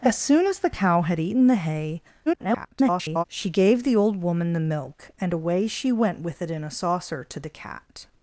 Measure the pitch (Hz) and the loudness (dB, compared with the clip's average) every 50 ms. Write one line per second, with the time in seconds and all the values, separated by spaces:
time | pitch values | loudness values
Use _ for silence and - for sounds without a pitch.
0 | 254 254 - - - - 285 320 370 392 381 - - 349 - - 196 180 175 175 | 2 2 0 0 2 4 4 4 4 2 0 0 -2 -2 0 2 2 4 4 4
1 | 165 160 175 165 160 185 - 254 254 254 254 202 160 160 156 156 156 156 160 170 | 2 0 -2 -2 -2 0 4 4 6 6 6 4 0 -2 -4 -2 -4 -6 -8 -10
2 | _ _ _ _ _ 302 339 _ - 185 233 - - _ _ - 269 247 175 180 | _ _ _ _ _ -2 -2 _ -2 -2 -2 -2 -4 _ _ 0 2 2 2 0
3 | - 156 160 165 170 _ - - - 196 160 190 190 196 247 240 240 269 240 214 | -2 -2 -2 -2 -2 _ -6 -6 -6 -2 2 4 6 6 4 4 2 2 2 4
4 | 202 220 208 190 170 175 170 170 170 170 170 165 160 156 156 151 135 - - _ | 2 2 0 0 -2 -2 0 0 0 -2 -2 0 0 -2 -2 -4 -6 -10 -14 _
5 | - - _ _ 190 175 170 165 160 170 175 185 214 220 - - - 262 247 220 | -20 -20 _ _ -4 -2 -2 -2 -2 0 0 0 0 -2 -4 -4 -2 0 0 2
6 | 233 196 165 - 160 170 151 _ 180 156 165 156 151 151 127 - - 170 175 180 | 0 0 0 -4 -8 -8 -6 _ -8 -6 -6 -6 -8 -10 -8 -4 -2 -2 -2 -2
7 | - - 160 135 123 _ - 143 143 156 - - - - - - _ _ _ - | -4 -8 -10 -10 -10 _ -12 -12 -12 -12 -14 -14 -14 -14 -14 -16 _ _ _ -20
8 | - _ _ _ | -20 _ _ _